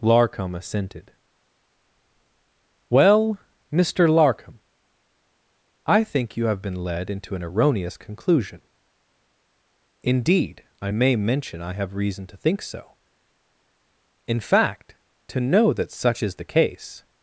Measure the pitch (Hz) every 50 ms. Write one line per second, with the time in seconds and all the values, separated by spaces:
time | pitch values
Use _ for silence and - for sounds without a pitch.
0 | 110 110 117 120 120 113 - - 95 90 90 87 - - - 104 98 90 - 90
1 | - _ _ _ _ _ _ _ _ _ _ _ _ _ _ _ _ _ _ _
2 | _ _ _ _ _ _ _ _ _ _ _ _ _ _ _ _ _ _ 120 131
3 | 156 196 208 214 220 220 214 - _ _ _ _ _ _ 147 165 180 - - -
4 | 175 160 156 165 156 139 117 - - - 139 - _ _ _ _ _ _ _ _
5 | _ _ _ _ _ _ _ _ _ _ _ _ _ _ _ _ _ - 165 220
6 | 220 - - 135 123 110 - 117 113 113 107 95 98 101 92 90 90 90 85 87
7 | 92 92 101 92 - - 101 90 87 82 87 104 127 151 127 101 90 87 - -
8 | - - 107 - - - 170 139 104 - - 85 _ _ _ _ _ _ _ _
9 | _ _ _ _ _ _ _ _ _ _ _ _ _ _ _ _ _ _ _ _
10 | - 123 127 127 113 165 185 190 120 80 - - _ _ _ _ 98 98 101 110
11 | 123 135 127 110 101 107 127 143 - - - 85 85 90 92 101 101 95 95 98
12 | 101 101 95 101 95 - - - _ 160 196 196 - - - - - _ _ _
13 | _ _ _ _ _ _ _ _ _ _ _ _ _ _ _ _ _ _ _ _
14 | _ _ _ _ _ - 117 120 - - 185 214 208 107 101 _ _ - - _
15 | _ _ _ _ _ - - 127 123 127 160 208 240 190 117 101 90 - - -
16 | - 123 117 - 117 98 - - 87 - - 160 156 - - - - - - -
17 | _ _ _ _